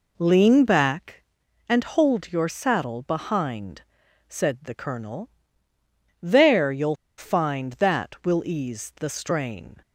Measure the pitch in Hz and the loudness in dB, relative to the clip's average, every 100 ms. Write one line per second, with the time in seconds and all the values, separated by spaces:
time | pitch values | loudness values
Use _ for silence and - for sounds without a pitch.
0 | _ _ 170 185 208 269 247 170 139 147 | _ _ 2 6 6 6 6 4 2 -2
1 | - - _ _ _ _ - 240 - - | -12 -20 _ _ _ _ -2 -2 0 2
2 | 294 233 - 175 165 - 262 214 131 117 | 2 2 -4 -4 -4 -4 -2 -2 -2 -8
3 | 135 160 - 208 147 113 98 73 _ _ | -6 -8 -2 -2 -2 -6 -12 -16 _ _
4 | _ _ _ - 151 127 - 120 - 120 | _ _ _ -4 -4 -4 -12 -10 -8 -8
5 | 107 127 233 _ _ _ _ _ _ _ | -10 -12 -14 _ _ _ _ _ _ _
6 | _ _ 175 247 311 214 139 135 147 151 | _ _ 2 6 6 4 0 -2 -2 -4
7 | _ - - 180 156 139 131 123 196 151 | _ -20 -2 0 0 -4 -6 0 0 0
8 | - - 175 170 - 160 127 110 - _ | -4 -6 -2 -2 -2 -6 -6 -8 -14 _
9 | 151 - - 165 127 98 62 - _ | -8 -8 -4 -4 -4 -10 -16 -20 _